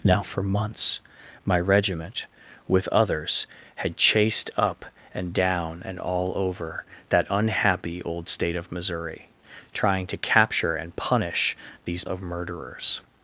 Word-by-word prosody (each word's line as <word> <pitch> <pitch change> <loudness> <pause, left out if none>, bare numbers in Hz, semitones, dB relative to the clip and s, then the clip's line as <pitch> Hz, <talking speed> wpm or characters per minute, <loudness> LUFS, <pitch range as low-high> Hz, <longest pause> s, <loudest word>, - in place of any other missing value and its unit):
Now 95 0 +5
for 100 - -5
months 105 +2 +2 0.5
my 90 -3 +3
regiment, 95 -2 +1 0.4
with 95 0 +2
others, - - +2 0.3
had - - -4
chased 110 0 +6
up - - 0 0.3
and 90 -1 -6
down, 85 -2 0
and 95 -1 -8
all 90 0 -2
over 90 -4 -4 0.2
that - - +4
unhappy 95 -4 +1
old 85 0 -6
State 85 - +3
of 85 0 -7
Missouri, 85 -2 -5 0.5
trying 95 -1 +1
to - - -5
capture 80 - +3
and 80 +2 -8
punish - - +1 0.3
these 85 +1 -2
of 95 0 -6
murderers. 85 -1 -3
90 Hz, 130 wpm, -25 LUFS, 85-95 Hz, 0.5 s, chased